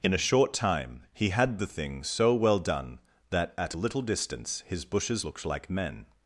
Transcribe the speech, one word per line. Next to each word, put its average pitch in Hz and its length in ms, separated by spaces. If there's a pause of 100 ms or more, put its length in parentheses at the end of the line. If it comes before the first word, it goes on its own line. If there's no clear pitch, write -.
In 95 100
a 95 40
short 131 360
time 67 480 (120)
he 104 160
had 113 300
the 98 80
thing 69 360
so 117 300
well 110 260
done 67 400 (300)
that 87 280
at 90 180
a 82 40
little 113 240
distance 90 640
his 87 200
bushes 101 420
looked - 200
like 73 260
men. 78 360 (180)